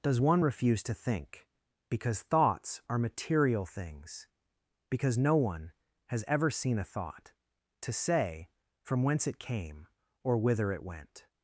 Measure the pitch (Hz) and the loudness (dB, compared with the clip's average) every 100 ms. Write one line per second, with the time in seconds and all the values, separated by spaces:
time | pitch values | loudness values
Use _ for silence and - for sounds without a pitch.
0 | 143 123 139 175 156 - 123 110 - 107 | 2 4 4 4 4 2 2 2 0 -4
1 | - 101 71 - _ _ _ _ _ 113 | -2 -2 -4 -18 _ _ _ _ _ -4
2 | 123 107 - 160 139 92 - - - 120 | -2 -4 0 4 4 2 -8 -14 -4 -2
3 | 117 - - 156 139 113 92 - 87 73 | -2 -6 0 2 4 2 -2 -8 -10 -12
4 | 76 - - _ _ _ _ _ _ 127 | -16 -18 -18 _ _ _ _ _ _ -2
5 | 135 117 143 156 117 82 82 _ _ _ | 0 2 4 4 2 -2 -10 _ _ _
6 | _ 120 - 147 156 - 131 113 92 - | _ -6 -2 0 2 0 0 0 -2 -6
7 | 85 - - _ _ _ _ _ - - | -8 -10 -20 _ _ _ _ _ -8 -4
8 | - 165 98 80 85 _ _ _ - 127 | 0 0 0 -6 -14 _ _ _ -4 0
9 | 131 147 147 - - 117 80 73 80 _ | 2 0 -2 -6 -6 -6 -6 -12 -20 _
10 | _ _ 131 120 113 113 101 92 90 82 | _ _ 0 2 2 2 0 -2 -6 -12
11 | 71 - _ _ | -16 -20 _ _